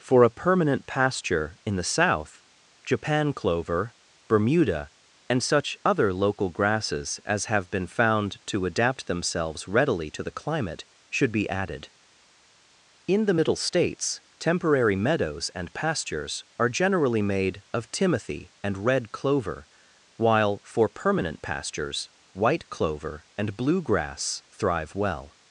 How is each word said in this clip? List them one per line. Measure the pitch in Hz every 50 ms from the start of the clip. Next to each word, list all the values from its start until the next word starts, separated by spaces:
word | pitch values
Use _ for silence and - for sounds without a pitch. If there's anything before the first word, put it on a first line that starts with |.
For | - - 131 127 120
a | 117
permanent | - - - 175 185 185 165 147 135 - -
pasture | - - 135 131 131 131 - - - 92 80 76 78 - _ _
in | 107 101
the | 90 87 -
South, | - - 170 185 117 78 76 - - - _ _ _ _ _ _ _ _ _
Japan | - 127 113 - 151 151 151 151 147 135
clover, | - - 98 85 85 82 - 85 85 104 120 _ _ _ _ _ _ _
Bermuda, | _ 113 107 107 117 156 175 156 104 82 73 73 - _ _ _ _ _ _ _ _
and | 123 127 -
such | - 156 143 - - - - _
other | 170 202 175 123 101
local | 90 92 98 101 101 - 104 92
grasses | 80 - 101 104 107 110 104 - 85 73 73 - - - _
as | - 107 104 - - 110
have | 104 92 -
been | - 98 92
found | 87 - - 117 110 110 107 101 98 - - _
to | - - 101 90
adapt | 90 82 - 117 127 131 - -
themselves | - 87 87 85 - - 87 82 80 76 - -
readily | - 95 117 143 143 110 85 80 76
to | - - 87
the | 87 -
climate | - - 147 156 160 113 85 76 - - _ _ _ _ _
should | - - 147 120
be | 107 110 95 -
added. | 95 95 95 82 73 71 78 - _ _ _ _ _ _ _ _ _ _ _ _ _ _ _ _ _ _ _ _ _ _ _
In | - 180 214 220
the | 202 180
Middle | 156 156 - 101
States | - - - - 180 147 87 - - - - - - _ _ _ _
temporary | - 160 175 175 185 160 147 131 120 107 98
meadows | 95 101 135 165 147 101 78 73 73 - -
and | - 90 87 85
pastures | _ - - 160 156 - - - 80 76 73 71 - - - _ _ -
are | 117
generally | 123 120 - 180 196 196 180 147 123 117 110
made | 104 101 98 95 95 95 92 101 _ _
of | - 120 113 _
timothy | - - 190 185 151 110 - - 76 78 76 - _ _
and | - 101 98 95 101
red | 123 131 131 117 -
clover, | - - - 135 143 143 104 90 69 69 78 _ _ _ _ _ _ _ _ _ _
while | - 113 113 110 110 107 104 101 98
for | _ - - 120 110 101
permanent | _ - - 196 202 160 98 80 73 -
pastures | - - 71 71 73 - - 80 76 71 71 - - - _ _ _ _
white | _ 95 104 120 160 170 - _
clover | - - 107 82 78 76 78 76 76 78 _ _ _
and | - 107 107 104
blue | 98 123 139 170 190
grass | 156 127 104 87 76 71 67 - - - - - _ _
thrive | - - - 92 85 82 78 - -
well. | 98 104 101 82 67 69 76 _ _ _ _